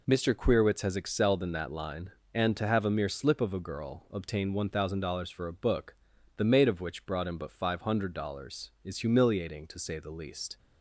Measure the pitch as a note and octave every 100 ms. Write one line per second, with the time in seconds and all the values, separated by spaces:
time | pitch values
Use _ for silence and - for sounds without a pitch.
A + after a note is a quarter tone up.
0 | - C3 - A2+ - A#2 G#2+ - G2 F#2
1 | - - G#2 F#2+ F2+ D#2+ C#2+ D#2 D#2 D2+
2 | F2+ _ _ A#2+ A2+ G#2+ G#2+ A2+ G#2 G#2+
3 | G2+ - C#3 D3 A2 F#2+ E2 D2 D2 F#2
4 | _ G2+ - G#2 G2 G2 G2+ G#2 G2 G2
5 | F#2 F2+ F2+ - E2+ F2+ A#2+ E2 - _
6 | _ _ _ - G#2+ C3 C3 F2+ F2 -
7 | - F#2 F2+ E2 D#2 _ F2+ F2 G#2+ A2
8 | G2 D#2 D2 C#2+ B1 - - _ G2 G2
9 | A2+ A#2+ B2 G2+ E2 D#2 D#2+ - - D#2+
10 | D#2 D#2+ D2+ - - - _ _